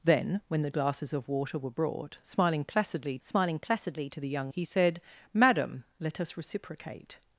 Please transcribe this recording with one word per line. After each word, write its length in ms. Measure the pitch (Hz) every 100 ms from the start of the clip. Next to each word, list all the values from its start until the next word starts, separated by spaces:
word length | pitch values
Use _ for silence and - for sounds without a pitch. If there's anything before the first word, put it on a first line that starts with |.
Then 380 | 165 147 - 196 _
when 160 | 156
the 80 | 147
glasses 440 | 147 139 139 143
of 140 | 143 127
water 300 | 139 139 151
were 120 | 131
brought, 480 | 120 160 - - -
smiling 400 | - - 175 156
placidly 540 | 139 214 202 151 143 131
smiling 380 | - 202 175 160
placidly 500 | - 226 - 147 143
to 100 | -
the 80 | 139
young 240 | 139 135
he 100 | 180
said, 380 | 170 190 175 170 - - -
'Madam, 500 | 214 254 180 123 131 - _
let 220 | 156 -
us 160 | 175 -
reciprocate.' 840 | - 202 - 156 - - - - _